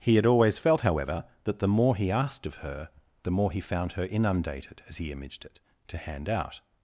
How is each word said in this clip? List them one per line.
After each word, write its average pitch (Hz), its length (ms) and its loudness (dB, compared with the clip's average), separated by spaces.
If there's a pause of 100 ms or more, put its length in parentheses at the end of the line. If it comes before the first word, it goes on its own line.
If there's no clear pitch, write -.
He 117 140 4
had 107 100 6
always 117 320 6
felt, 160 240 2
however, 76 440 0 (180)
that 104 160 -4
the 101 80 2
more 113 260 4
he 98 160 0
asked 127 360 -2
of - 180 -10
her 71 260 -10 (340)
the 90 80 -2
more 95 200 2
he 95 80 -6
found 87 320 -4
her 92 140 -4
inundated, 92 840 -2
as - 80 -14
he 80 160 -6
imaged 69 320 -12
it, - 160 -20 (300)
to - 80 -10
hand 76 320 -8
out. 104 320 -6 (220)